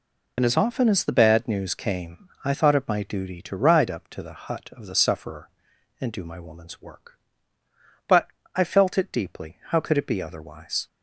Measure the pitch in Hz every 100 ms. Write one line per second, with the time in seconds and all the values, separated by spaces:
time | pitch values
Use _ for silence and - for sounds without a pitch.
0 | _ _ _ - 123 156 233 - 240 196
1 | - 131 110 113 - 101 95 - - 92
2 | 82 85 - _ 139 143 151 143 - 104
3 | 98 98 95 87 - 95 139 170 113 82
4 | _ - 82 78 - 120 - - 101 90
5 | - 101 - 78 - _ _ _ _ _
6 | 123 110 82 85 85 80 85 - 85 78
7 | - _ _ _ _ _ _ _ _ _
8 | - 180 - _ _ - 175 196 190 -
9 | 185 123 95 - 80 - - 165 - 143
10 | - 104 80 80 78 78 82 - - _